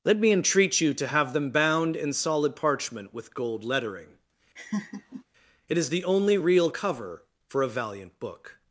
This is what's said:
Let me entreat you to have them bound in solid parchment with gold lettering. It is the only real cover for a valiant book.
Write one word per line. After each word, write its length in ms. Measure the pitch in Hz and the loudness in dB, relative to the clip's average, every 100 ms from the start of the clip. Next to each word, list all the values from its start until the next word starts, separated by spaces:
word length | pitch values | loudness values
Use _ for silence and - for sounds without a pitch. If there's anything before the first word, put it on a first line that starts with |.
Let 140 | 170 214 | 2 4
me 140 | 220 | 4
entreat 500 | 196 - 190 185 - | 4 4 4 4 4
you 140 | 160 | 2
to 120 | 135 131 | 0 0
have 260 | 147 135 | 0 0
them 180 | 147 143 | -2 0
bound 440 | 151 156 160 165 | 2 2 2 0
in 180 | 160 147 | -2 -4
solid 420 | 135 165 156 147 | -2 0 0 0
parchment 600 | 139 151 135 - 113 98 | 0 0 0 -4 -10 -12
with 200 | 117 - | -14 -12
gold 320 | - 120 110 110 | -6 -6 -4 -2
lettering. 520 | 135 113 92 80 _ _ _ _ - - 208 - 202 _ - _ _ _ _ _ | -4 -4 -10 -16 _ _ _ _ -20 -8 -8 -6 -16 _ -20 _ _ _ _ _
It 80 | 170 | -2
is 120 | 139 | 0
the 140 | 175 | -2
only 340 | 175 196 202 202 | 0 2 2 2
real 340 | 165 180 165 | 4 4 4
cover 560 | - 202 131 98 82 _ _ _ | 0 -4 -4 -10 -14 _ _ _
for 160 | 135 | -2
a 40 | 131 | 0
valiant 520 | 117 113 101 92 _ | -2 -6 -8 -14 _
book. 400 | 110 85 - - _ | -12 -12 -20 -20 _